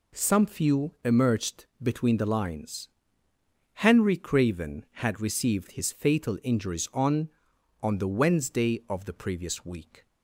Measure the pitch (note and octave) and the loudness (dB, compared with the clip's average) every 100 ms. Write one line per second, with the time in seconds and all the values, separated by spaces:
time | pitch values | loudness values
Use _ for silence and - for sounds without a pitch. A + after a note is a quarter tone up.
0 | _ - - G3+ G3+ - D3+ C#3 D3+ _ | _ -6 2 4 2 2 2 2 -2 _
1 | A#2+ A#2 C3 A2 - - - _ A#2+ - | 2 4 4 2 -2 -10 -20 _ -4 0
2 | A#2+ A2 G#2+ A2 F#2 D#2 - - - _ | 0 2 0 0 -2 -6 -12 -14 -16 _
3 | _ _ _ _ _ _ _ - G#3 A#3 | _ _ _ _ _ _ _ 2 6 6
4 | G#3 F3+ - C#3 B2 F2 D#2 D2 - - | 4 0 0 2 2 0 -8 -10 -14 -6
5 | A2+ G#2 G#2+ - B2 G2+ - - - - | -4 -2 -4 -2 0 0 -4 -8 -8 -2
6 | D3 D3+ A#2+ G2 B2+ A#2 G2 E2+ - C3 | 0 0 -2 -6 -2 -2 -2 -6 -6 -2
7 | C#3 D3+ D#3 _ _ _ _ _ A2 G2+ | 0 0 -4 _ _ _ _ _ -4 -2
8 | F#2+ G2 D#3 E3+ B2+ B2 A#2 A2+ _ F#2+ | -2 0 2 2 0 -2 0 -2 _ -8
9 | G2 - G2 F2+ E2+ - F2 F2 - - | -8 -8 -6 -6 -6 -8 -10 -12 -14 -20
10 | _ _ | _ _